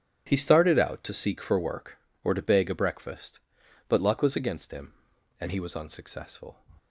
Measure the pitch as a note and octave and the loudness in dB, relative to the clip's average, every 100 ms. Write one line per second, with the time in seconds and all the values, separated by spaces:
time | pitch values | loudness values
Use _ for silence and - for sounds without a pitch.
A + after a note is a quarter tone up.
0 | _ _ - C3+ - D#3 F3+ C#3 E2 D2+ | _ _ -2 0 6 6 8 4 2 -4
1 | - - G#2 - - G2 D#2+ - - - | -4 -2 -2 -4 0 0 0 -6 -12 -20
2 | _ _ G2 F#2+ - G2+ F2+ F2 F#2 - | _ _ -4 -2 2 2 2 -2 -4 -4
3 | - - - - _ _ _ _ _ G#2 | -12 -12 -14 -16 _ _ _ _ _ 0
4 | G2 A2 C#3+ - B2+ D#2+ - D2 C#2+ _ | 2 2 0 0 -4 -6 -10 -12 -14 _
5 | _ _ _ _ D#2+ F#2 F2 D#2+ D#2 - | _ _ _ _ -6 -6 -6 -8 -8 -10
6 | - - - - - - _ - _ | -10 -12 -12 -14 -14 -18 _ -20 _